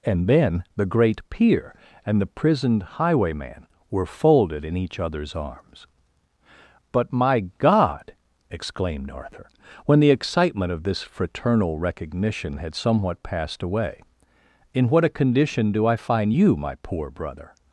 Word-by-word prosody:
And 90 0 0
then 110 - +3
the 105 - 0
great 115 +2 +2
peer 230 +1 +2 0.3
and 105 -1 +1
the - - 0
prisoned 125 - 0
highwayman 85 - -2 0.2
were 95 -2 -2
folded 105 - +3
in 85 +3 -6
each 90 0 -6
other's 75 -3 -6
arms. 70 -5 -12 1.1
"But, 120 -1 0
my 125 -1 +2 0.2
God!" - - +3 0.4
exclaimed 70 -7 -7
Arthur, 65 -2 -16 0.4
when 145 +1 +6
the 145 -1 +7
excitement 140 - +2
of 80 -2 -7
this 95 -3 -3
fraternal 105 -10 -1
recognition 90 -1 -5
had 80 0 -10
somewhat 110 -7 -1
passed - - -6
away; 105 +5 -4 0.7
"in 130 -1 +3
what 165 +6 +4
a 155 -2 +1
condition 130 -5 +2
do 110 +1 +1
I 115 0 +3
find 110 -2 0
you, 195 - +5
my 70 -3 -7
poor - - -8
brother!" - - -12
105 Hz, 140 wpm, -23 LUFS, 85-125 Hz, 1.1 s, the